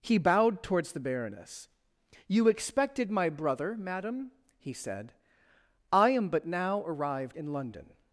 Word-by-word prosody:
He 230 -1 +3
bowed 205 +2 +4
towards 175 -2 -1
the 160 - -7
Baroness. 125 -6 -7 0.6
"You 225 +3 +4
expected 255 +2 +1
my 185 -5 +2
brother, 150 - -3
madam?" 215 +7 -6 0.3
he 135 - -10
said 100 +1 -9 0.8
"I 205 +4 +8
am 245 -7 +1
but 165 -1 -1
now 185 +4 -1
arrived 145 -4 -4
in 155 -2 -8
London. 135 -6 -9
180 Hz, 140 wpm, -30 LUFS, 145-215 Hz, 0.8 s, I